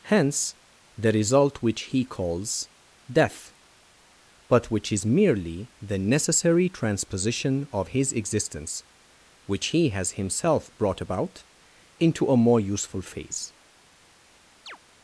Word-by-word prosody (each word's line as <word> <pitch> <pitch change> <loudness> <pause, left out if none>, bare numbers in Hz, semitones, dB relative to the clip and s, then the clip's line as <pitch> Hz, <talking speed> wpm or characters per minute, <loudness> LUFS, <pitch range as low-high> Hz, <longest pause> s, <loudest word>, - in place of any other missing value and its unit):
Hence 170 -10 +2 0.4
the 110 +1 +3
result 135 +6 +3
which 110 -1 -1
he 130 -1 -1
calls 95 -3 -4 0.4
'death' - - +1 0.9
but - - +4
which 105 -1 -2
is 105 -2 -1
merely 105 - +2
the 100 -2 -4
necessary 165 - +4
transposition 115 - -2
of 95 -4 -3
his 135 +1 0
existence 105 -8 -4 0.6
(which 100 -1 -2
he 160 -1 +3
has 95 -4 -2
himself 95 -3 -1
brought - - -1
about) - - -5 0.6
into 165 -2 +3
a 135 - +5
more 120 0 +6
useful 100 -1 -4
phase. - - -8
110 Hz, 110 wpm, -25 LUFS, 100-140 Hz, 0.9 s, more